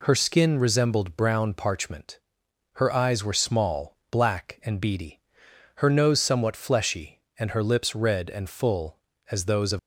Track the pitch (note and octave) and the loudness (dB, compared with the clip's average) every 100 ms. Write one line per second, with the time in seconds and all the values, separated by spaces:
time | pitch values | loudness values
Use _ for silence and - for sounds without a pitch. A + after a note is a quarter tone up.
0 | - C3+ - E3+ E3 C#3+ B2 A2+ A#2+ A2 | 2 2 2 2 4 4 2 2 2 2
1 | F#2 D#2+ A2+ A2 A2 F#2+ G#2 G2 - D#2+ | -2 0 0 2 0 -2 -4 -2 -6 -10
2 | - - _ _ _ _ _ - C3 C3 | -14 -20 _ _ _ _ _ -2 0 2
3 | B2+ A#2 G#2 - - A2+ G2 D2 D2 _ | 0 0 -2 -2 0 0 0 -2 -8 _
4 | _ A#2 A#2 F#2 - - A#2 G2+ G#2+ F#2+ | _ 2 2 0 -10 -12 -6 -2 -2 -4
5 | D#2+ - _ _ - - - - C#3+ C#3+ | -8 -16 _ _ -20 -20 -20 -2 2 4
6 | D3+ D3 - B2+ A2 - - B2 - F2 | 4 2 2 0 0 -4 0 0 0 -6
7 | D2+ _ _ - A2 A2+ G#2+ A#2+ - G#2+ | -10 _ _ -8 -4 -2 2 0 0 -2
8 | A2 F#2+ F2 G2+ F#2+ - B2 F#2+ D#2+ _ | 0 0 -4 -8 -10 -2 0 0 -4 _
9 | _ _ - G2+ F2+ G#2 G2+ G2 | _ _ -8 -4 0 0 0 -2